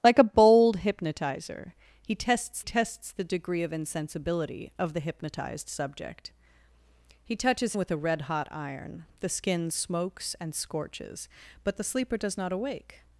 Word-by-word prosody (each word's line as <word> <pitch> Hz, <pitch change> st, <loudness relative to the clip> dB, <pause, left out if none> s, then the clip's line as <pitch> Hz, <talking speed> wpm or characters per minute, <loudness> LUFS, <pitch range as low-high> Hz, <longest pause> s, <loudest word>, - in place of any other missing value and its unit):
Like 235 Hz, 0 st, +9 dB
a 275 Hz, -, +13 dB
bold 225 Hz, 0 st, +9 dB
hypnotizer, 170 Hz, -3 st, -4 dB, 0.3 s
he 220 Hz, -, -3 dB
tests 240 Hz, +3 st, 0 dB
tests 230 Hz, -1 st, -2 dB
the 195 Hz, -, -5 dB
degree 175 Hz, -1 st, -2 dB
of 170 Hz, -1 st, -3 dB
insensibility 160 Hz, 0 st, -4 dB
of 175 Hz, -3 st, -1 dB
the 170 Hz, -, -2 dB
hypnotized 155 Hz, -1 st, -7 dB
subject. -, -, -8 dB, 0.9 s
He 230 Hz, -, -4 dB
touches 245 Hz, -2 st, +1 dB
with 185 Hz, -3 st, -2 dB
a 165 Hz, -, +1 dB
red 160 Hz, 0 st, -1 dB
hot 150 Hz, 0 st, -3 dB
iron; 145 Hz, +2 st, -10 dB
the 190 Hz, -, -3 dB
skin 175 Hz, -2 st, -1 dB
smokes 175 Hz, +2 st, -2 dB
and 160 Hz, -4 st, -8 dB
scorches, 155 Hz, -2 st, -6 dB, 0.4 s
but 200 Hz, -1 st, 0 dB
the 215 Hz, -, -5 dB
sleeper 250 Hz, +1 st, -1 dB
does 205 Hz, -2 st, -3 dB
not 185 Hz, -1 st, -3 dB
awake. 225 Hz, -, -6 dB
180 Hz, 150 wpm, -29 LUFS, 160-220 Hz, 0.9 s, a